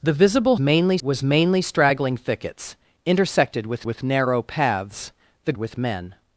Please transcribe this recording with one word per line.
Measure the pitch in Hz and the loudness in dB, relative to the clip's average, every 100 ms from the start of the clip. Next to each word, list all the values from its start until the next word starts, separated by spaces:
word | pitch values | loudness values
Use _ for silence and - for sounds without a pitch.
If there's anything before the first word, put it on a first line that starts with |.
The | 143 | -2
visible | 147 196 247 233 226 | 4 4 4 2 2
mainly | 139 160 185 185 | 4 4 2 0
was | 131 131 | 0 -2
mainly | 135 147 170 185 | 2 2 4 2
straggling | 175 - 143 139 135 123 | 0 2 2 2 -2 -4
thickets | - 110 82 - - - _ _ - | -4 -6 -6 -12 -18 -20 _ _ 0
intersected | 185 190 - 135 120 110 | 0 2 0 0 -2 -6
with | 117 | -6
with | 113 113 | -6 -6
narrow | 131 135 127 123 | -2 0 2 0
paths, | 113 - 135 98 101 - - _ _ _ | -2 -2 0 0 -6 -12 -16 _ _ _
the | - 110 | -8 -6
with | 110 - | -8 -4
men. | 123 95 90 - _ | -4 -6 -10 -18 _